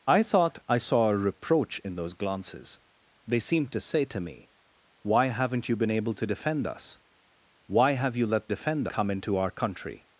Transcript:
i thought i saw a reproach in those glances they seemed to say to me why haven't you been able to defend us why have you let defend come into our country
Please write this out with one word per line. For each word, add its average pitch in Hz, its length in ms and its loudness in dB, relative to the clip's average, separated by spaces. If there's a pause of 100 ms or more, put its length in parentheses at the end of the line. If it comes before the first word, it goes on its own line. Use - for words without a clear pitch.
i 175 160 6
thought 175 440 2
i 123 100 2
saw 117 320 4
a 104 60 4
reproach 101 640 0
in 92 160 -8
those 85 180 -6
glances 95 680 -6 (480)
they 120 120 0
seemed 151 320 0
to 110 80 -2
say 147 260 0
to 120 140 -8
me 73 300 -10 (540)
why 113 240 4
haven't 123 420 -2
you 117 60 2
been 107 160 0
able 110 240 -2
to - 100 -2
defend 131 400 -2
us - 320 -8 (720)
why 123 260 4
have 127 220 -2
you 120 100 2
let 107 240 0
defend 143 400 -2
come 101 220 -2
into 98 280 -2
our 92 140 0
country 87 560 -6 (140)